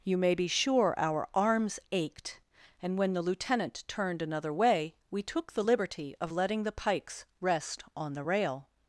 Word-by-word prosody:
You 190 -1 +1
may 180 -1 +5
be 180 0 0
sure 235 - +4
our 155 -1 0
arms 215 +1 +3
ached; 170 -6 -4 0.4
and 180 +1 -2
when 195 -1 +2
the 175 - 0
lieutenant 195 +6 -1
turned 180 -5 -2
another 155 -1 -3
way, 160 -4 +3 0.2
we 200 +2 -2
took 330 +11 -5
the 220 - 0
liberty 195 - +1
of 170 -1 -4
letting 195 +5 0
the 215 - -2
pikes 205 -3 -2 0.2
rest 175 -4 0
on 150 -2 -5
the 145 0 -7
rail. 165 -6 0
185 Hz, 175 wpm, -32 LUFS, 160-210 Hz, 0.4 s, may